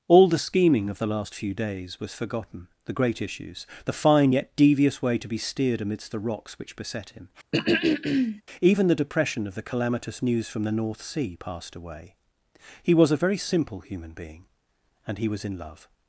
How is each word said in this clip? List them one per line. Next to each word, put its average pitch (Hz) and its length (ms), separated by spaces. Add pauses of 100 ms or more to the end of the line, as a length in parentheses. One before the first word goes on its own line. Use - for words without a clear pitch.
All 185 200
the 165 100
scheming 147 540
of 107 100
the 110 80
last 107 280
few 101 180
days 95 480
was - 140
forgotten, 104 540 (160)
the 143 80
great 123 280
issues, 92 460 (200)
the 131 60
fine 143 400
yet 131 260
devious 143 460
way 120 160
to 113 100
be 110 100
steered 123 420
amidst 104 320
the 110 80
rocks - 380
which - 180
beset - 340
him; - 200 (1300)
even 190 280
the 165 80
depression 139 520
of 95 60
the 110 80
calamitous 120 600
news 117 260
from 107 160
the 107 80
North 110 300
Sea 107 380
passed - 340
away. 85 420 (680)
He 175 120
was 160 180
a 151 40
very 180 220
simple 147 420
human 82 320
being, 80 340 (640)
and 101 100
he 110 100
was 104 160
in 98 140
love. 78 300 (200)